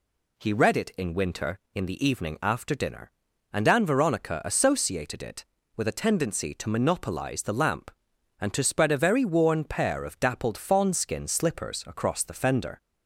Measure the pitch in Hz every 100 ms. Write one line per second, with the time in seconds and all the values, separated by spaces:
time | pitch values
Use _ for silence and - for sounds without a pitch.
0 | _ _ _ _ 110 104 185 147 - -
1 | 90 85 92 - 73 92 _ 101 92 92
2 | 139 123 80 78 101 120 - 147 80 58
3 | - _ _ _ _ 104 113 226 190 135
4 | 160 107 - 80 87 - 269 285 - 87
5 | 73 - - - - _ _ - 107 -
6 | 220 202 127 - 76 - 110 110 131 175
7 | - 76 69 62 - 107 151 78 - _
8 | _ _ _ _ 104 - - - 151 143
9 | 165 247 240 165 160 160 147 - 117 71
10 | 71 - 127 123 120 101 - 196 196 175
11 | - 71 73 - 165 - - - - -
12 | 95 - - 85 131 131 - - _ _